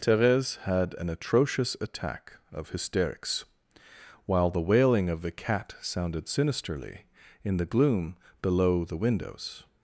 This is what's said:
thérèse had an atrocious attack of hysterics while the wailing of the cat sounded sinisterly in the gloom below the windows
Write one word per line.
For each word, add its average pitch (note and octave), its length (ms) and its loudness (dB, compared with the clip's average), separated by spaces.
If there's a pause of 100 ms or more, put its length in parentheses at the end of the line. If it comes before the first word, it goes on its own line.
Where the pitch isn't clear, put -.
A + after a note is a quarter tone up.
thérèse B2 600 4
had F#2 360 0
an F2 120 -4
atrocious B2 720 0
attack - 560 -8 (160)
of D#2+ 160 -10
hysterics - 760 -4 (800)
while F2+ 240 2
the F2 120 0
wailing G#2+ 480 4
of E2 120 -4
the E2+ 100 -4
cat - 500 -6
sounded E2 480 -4
sinisterly D2+ 760 -6 (380)
in F#2+ 140 0
the F2 80 0
gloom G#2+ 500 2 (260)
below F2+ 440 2
the E2+ 100 -8
windows - 720 -4 (180)